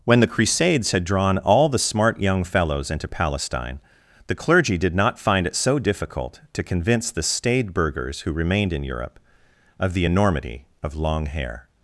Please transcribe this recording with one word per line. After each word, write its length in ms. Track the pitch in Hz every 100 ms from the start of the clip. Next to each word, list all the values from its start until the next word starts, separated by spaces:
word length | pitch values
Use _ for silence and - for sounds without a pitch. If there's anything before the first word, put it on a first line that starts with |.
When 160 | - 120
the 80 | 113
Crusades 640 | - 107 - 170 151 101
had 120 | 98
drawn 340 | 87 98 98 92
all 300 | - 110 156
the 100 | 120
smart 400 | - 110 110 -
young 240 | 98 95
fellows 460 | 87 95 82 71 71
into 180 | 78 -
Palestine, 720 | - 82 71 - 65 60 67 _ _ _ _ -
the 80 |
clergy 420 | 92 - 180 139 90
did 180 | 90
not 240 | 90 110 -
find 260 | - 98
it 100 | 85
so 240 | - 127 143
difficult 640 | 101 98 80 - 62 - _
to 100 | -
convince 480 | 87 90 85 117 -
the 120 | -
staid 500 | - - 123 127 107
burghers 480 | 87 80 69 64 71
who 100 | -
remained 420 | 78 82 98 98
in 100 | 78
Europe, 360 | 67 60 62 - _ _ _ _ _ _
of 140 | 95
the 120 | 90
enormity 600 | 85 90 104 76 64 58 _ _
of 120 | 76 73
long 300 | 78 78 76
hair. 440 | 73 64 57 _ _